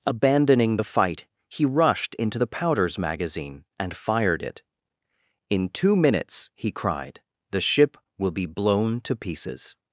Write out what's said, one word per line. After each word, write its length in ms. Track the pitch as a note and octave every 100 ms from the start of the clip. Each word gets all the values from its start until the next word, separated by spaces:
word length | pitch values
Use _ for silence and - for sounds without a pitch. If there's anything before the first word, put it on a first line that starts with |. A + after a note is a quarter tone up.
Abandoning 720 | F#2+ A2+ C3+ C#3+ C#3+ B2+ A2+
the 100 | G#2+
fight 420 | G#2 - F#2 F2 - _ _
he 160 | -
rushed 500 | C#3+ C#3 D#3+ G2+ - -
into 200 | A2 A2+
the 100 | A#2+
powders 520 | - E3+ C3 F2+ F#2
magazine 680 | E2 D#2+ E2+ E2+ C#2+ C#2 _ _
and 180 | F#2 -
fired 460 | - A2 G2+ E2
it. 200 | C2 - _ _ _ _ _ _ _ _ _
"In 180 | F#2+ F#2
two 280 | - F#3+ G3+
minutes," 540 | D3+ F#2 - - - _
he 160 | A2
cried, 480 | - G2+ D2 C2+ - _ _ _
"the 100 | C3
ship 380 | - C#3 D3 _ _ -
will 140 | F#2+
be 140 | E2+ F2
blown 540 | F2 G2+ G2+ A2 A#2
to 120 | -
pieces." 600 | A#2+ F#2+ D2+ - B1+ - - _